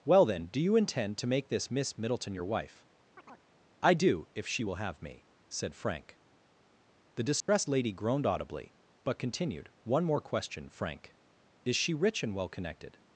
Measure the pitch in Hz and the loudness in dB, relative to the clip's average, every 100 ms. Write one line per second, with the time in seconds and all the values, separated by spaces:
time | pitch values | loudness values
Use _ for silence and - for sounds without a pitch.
0 | 139 190 135 90 87 127 175 226 208 - | 8 8 8 2 -2 0 4 4 2 0
1 | 101 104 123 135 - 104 - 127 139 - | -4 -2 0 0 0 -2 0 -2 -4 -4
2 | 110 120 - 95 87 107 76 - _ _ | -2 -2 -4 -6 -2 -4 -4 -14 _ _
3 | _ - - 254 _ _ _ _ 170 175 | _ -20 -20 -20 _ _ _ _ 4 6
4 | 175 90 - - - - 107 90 104 80 | 4 2 -2 -10 -6 -4 -4 -4 -6 -8
5 | 73 62 _ _ _ - 87 - 113 78 | -14 -14 _ _ _ -6 -6 -4 -4 -4
6 | - - _ _ _ _ _ _ _ _ | -10 -20 _ _ _ _ _ _ _ _
7 | _ - 117 147 - 202 - 135 120 87 | _ -4 0 0 2 2 2 0 0 -2
8 | 107 139 120 87 73 76 - _ _ _ | 0 2 2 0 -4 -8 -10 _ _ _
9 | - 120 127 - 175 95 - _ 113 139 | -4 -2 -4 -4 -6 -6 -12 _ 0 2
10 | 175 147 - 113 - - 69 - 90 71 | 2 0 0 -4 -4 -10 -12 -6 -6 -6
11 | - _ _ _ _ _ 123 123 - 156 | -16 _ _ _ _ _ -2 0 0 2
12 | 196 - 117 98 90 - 85 - - - | 0 0 -4 -2 -4 -4 -8 -8 -16 -18
13 | _ | _